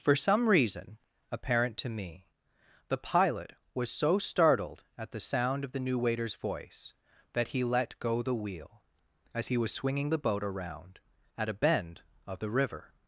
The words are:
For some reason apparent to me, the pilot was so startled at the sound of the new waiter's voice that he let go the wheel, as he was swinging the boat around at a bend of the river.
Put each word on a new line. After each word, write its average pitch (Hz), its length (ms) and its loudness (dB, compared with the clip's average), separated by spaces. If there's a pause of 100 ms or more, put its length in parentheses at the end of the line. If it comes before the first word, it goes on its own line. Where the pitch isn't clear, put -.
For 139 140 4
some 220 340 2
reason 113 480 2 (340)
apparent 120 460 0
to - 120 -4
me, 98 360 -8 (640)
the 131 100 -2
pilot 151 560 0 (220)
was 123 160 0
so 165 260 2
startled 131 640 2 (160)
at 113 140 -8
the 113 80 -6
sound 131 440 0
of 131 100 -10
the 135 60 -2
new 127 200 0
waiter's 117 340 0
voice - 600 -6 (400)
that 120 160 0
he 127 140 0
let 123 360 0
go 120 240 0
the 127 100 -2
wheel, 101 480 -6 (500)
as 117 160 -2
he 123 100 0
was 117 140 2
swinging 139 380 -2
the 156 80 0
boat 104 260 0
around 90 560 -8 (380)
at 110 120 -2
a 107 40 -4
bend 101 480 0 (240)
of 95 160 -8
the 107 100 -4
river. 113 440 -2 (140)